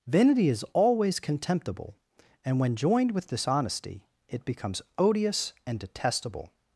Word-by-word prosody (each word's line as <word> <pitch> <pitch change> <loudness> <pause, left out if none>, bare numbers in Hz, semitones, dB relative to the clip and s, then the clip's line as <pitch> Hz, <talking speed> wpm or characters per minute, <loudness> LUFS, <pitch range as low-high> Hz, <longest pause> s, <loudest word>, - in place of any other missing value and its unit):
Vanity 225 - +6
is 115 -6 -2
always 210 -2 +4
contemptible; 145 - -4 0.5
and 130 0 0
when 125 -3 +1
joined 240 - +3
with 185 -3 -5
dishonesty, 130 +1 -2 0.2
it - - -9
becomes 95 -3 -6 0.2
odious 210 +1 +2
and 115 -3 -5
detestable. 95 -1 -4
150 Hz, 125 wpm, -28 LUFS, -, 0.5 s, Vanity